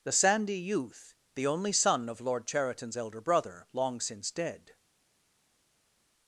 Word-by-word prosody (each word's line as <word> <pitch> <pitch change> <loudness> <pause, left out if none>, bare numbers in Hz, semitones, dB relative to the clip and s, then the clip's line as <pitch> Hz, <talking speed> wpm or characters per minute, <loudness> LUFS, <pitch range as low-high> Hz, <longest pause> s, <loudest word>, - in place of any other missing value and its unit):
The - - -5
sandy 205 +1 +5
youth 175 - -5 0.2
the 135 +1 -1
only 175 +8 0
son 120 -10 +5
of 115 - -9
Lord 120 -1 -3
Cheriton's 125 -4 -2
elder 110 -2 -7
brother, 145 - 0
long 130 -2 -2
since 110 -4 -3
dead. 170 -2 -6
130 Hz, 135 wpm, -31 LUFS, 115-175 Hz, 0.2 s, sandy